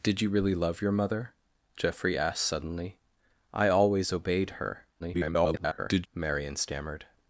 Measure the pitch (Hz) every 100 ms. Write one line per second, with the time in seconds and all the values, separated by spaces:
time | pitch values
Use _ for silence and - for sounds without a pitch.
0 | - 98 107 101 98 90 85 85 101 101
1 | 101 107 120 _ _ _ _ - 85 -
2 | 92 76 80 - - 78 80 85 87 -
3 | _ _ _ _ _ 107 104 92 104 98
4 | 95 90 92 90 95 - - - _ _
5 | 85 87 80 82 85 - 80 - - 95
6 | 90 - 80 71 71 69 - 71 73 76
7 | - _